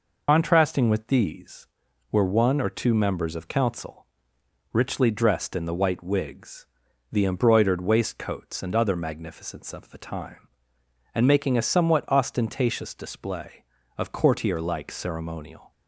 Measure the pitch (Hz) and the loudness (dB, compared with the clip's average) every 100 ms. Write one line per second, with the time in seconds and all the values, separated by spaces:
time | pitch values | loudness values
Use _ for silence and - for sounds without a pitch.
0 | _ _ - 156 - 165 156 - 117 107 | _ _ 2 2 4 4 4 2 2 2
1 | - 135 92 78 - - - _ _ _ | 2 2 2 -4 -16 -20 -20 _ _ _
2 | _ 107 95 104 120 143 104 - 123 110 | _ 0 2 2 2 2 -2 -2 0 2
3 | 101 92 82 80 - 135 123 - - - | 2 0 -4 -6 -4 0 0 -2 -16 -16
4 | _ _ _ _ _ _ _ 110 123 - | _ _ _ _ _ _ _ 0 0 2
5 | 123 107 113 90 - 90 82 87 95 92 | 0 4 2 2 -4 -6 -4 0 0 -2
6 | 87 98 76 95 - - _ _ _ _ | -2 -2 -2 -12 -20 -20 _ _ _ _
7 | _ 107 95 92 120 113 98 90 90 113 | _ 0 0 2 4 6 4 0 2 2
8 | - - - 82 _ - 90 110 107 87 | 0 -6 -8 -10 _ -10 -2 0 0 -2
9 | 80 78 82 - - - - 85 - - | -4 -8 -12 -14 -16 -16 -14 -16 -16 -20
10 | - 95 85 87 _ _ _ _ _ _ | -10 -10 -10 -16 _ _ _ _ _ _
11 | _ - 127 143 147 123 - 180 165 156 | _ 0 2 2 2 0 2 0 2 0
12 | - 135 127 - 113 - 123 - 90 - | 2 0 0 -2 -4 0 -2 -2 -10 -12
13 | - - 98 90 76 - _ _ _ - | -16 -10 -8 -8 -10 -20 _ _ _ -8
14 | - - 147 120 107 85 82 78 73 - | -6 2 2 4 0 -2 -2 -4 -8 -8
15 | 92 82 82 82 76 80 - _ | -6 -4 -6 -8 -10 -18 -20 _